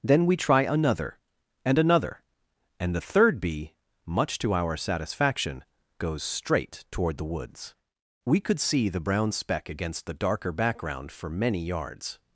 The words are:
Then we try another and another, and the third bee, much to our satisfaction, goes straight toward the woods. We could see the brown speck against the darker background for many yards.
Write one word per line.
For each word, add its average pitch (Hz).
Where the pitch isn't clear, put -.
Then 147
we 180
try 135
another 123
and 135
another, 160
and 87
the 85
third 202
bee, 78
much 98
to 107
our 85
satisfaction, 80
goes 78
straight -
toward 82
the 78
woods. 78
We 147
could 196
see 123
the 87
brown 101
speck -
against 82
the 85
darker 95
background 78
for -
many 95
yards. 82